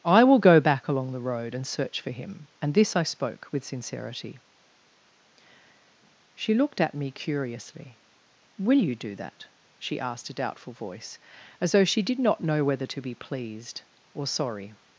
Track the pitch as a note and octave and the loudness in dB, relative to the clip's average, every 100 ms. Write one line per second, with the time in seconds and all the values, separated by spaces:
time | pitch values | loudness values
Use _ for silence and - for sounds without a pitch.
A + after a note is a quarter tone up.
0 | E3+ G3 B3+ C4+ F#3 E3 D3 C3+ - C3+ | 6 6 8 8 10 8 6 0 0 -2
1 | C3 B2+ B2 A#2+ A#2 B2+ C3 - C3 - | -2 -6 -4 -4 -4 -6 -6 -6 -6 -6
2 | - B2+ C#3+ G3 D3+ _ D3 D3 G#3 F#3 | -8 -8 -12 -14 -18 _ 0 4 4 2
3 | D#3+ - B2 - - C#3+ - B2+ - A#2+ | -2 -4 -8 -8 -8 -8 -6 -10 -8 -8
4 | A#2 A#2+ A2+ B2+ _ _ _ _ _ _ | -8 -10 -14 -16 _ _ _ _ _ _
5 | _ _ _ _ _ _ _ _ _ _ | _ _ _ _ _ _ _ _ _ _
6 | _ _ _ - - A3 C#4+ - D#3+ C#3+ | _ _ _ -8 0 2 2 0 -2 0
7 | C#3 - - C#3+ B2+ A#2+ - C3+ B2+ A#2 | -8 -6 -4 -4 -4 -8 -14 -18 -20 -20
8 | _ _ _ _ _ - G3+ C#4 E3+ A#2 | _ _ _ _ _ -6 2 4 4 -2
9 | A2 G2 E2 _ - _ _ _ - - | -8 -8 -12 _ -20 _ _ _ -8 -6
10 | B2+ A#2+ - C#3 B2 - - A#2+ G#2 G2 | -6 -8 -10 -6 -6 -6 -16 -12 -10 -10
11 | - - - - - - F3+ G3+ F#3+ - | -14 -18 -20 -20 -20 -6 2 4 4 2
12 | F#3+ B3 A#3+ - D#3+ D3+ C#3+ C3 C3 - | -2 0 0 0 0 0 0 0 -4 -8
13 | B2+ A#2+ - C3+ A#2 G#2+ A#2 - _ _ | -10 -12 -10 -8 -8 -10 -14 -16 _ _
14 | _ D3+ C#3 - C3+ G#2 G2 A2 _ | _ -8 -6 -4 -4 -6 -12 -18 _